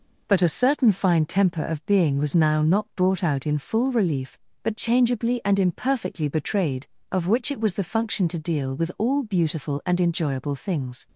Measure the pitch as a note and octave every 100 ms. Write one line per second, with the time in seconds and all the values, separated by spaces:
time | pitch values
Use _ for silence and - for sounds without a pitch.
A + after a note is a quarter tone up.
0 | _ _ _ F#3+ E3+ - B3+ D4 A#3 F3+
1 | F#3 E3+ D#3 G3 F#3+ E3 D3 D#3 - G3+
2 | D#3 C#3 D3 E3+ D#3 D#3 D#3 G3 - -
3 | F#3 F#3+ E3 C#3 D3+ D3 - A3 C4 A#3+
4 | F#3 C#3 C3+ - - _ A3+ A3 - B3
5 | A#3+ A#3+ A#3 B3 G3+ G3 F#3 - C4 C4
6 | - - D3+ D#3 - G#3 E3 C3 - -
7 | _ F#3 E3+ A#3+ - C4 G#3+ F#3+ F#3 A3
8 | A3+ - F3 E3 D#3 D#3 C3 C3+ E3 -
9 | A3+ C#4+ A3+ F3+ D#3+ D3+ - C#3 - F3+
10 | F3 - D3+ C3 D3 C#3 - E3 B2+ B2
11 | -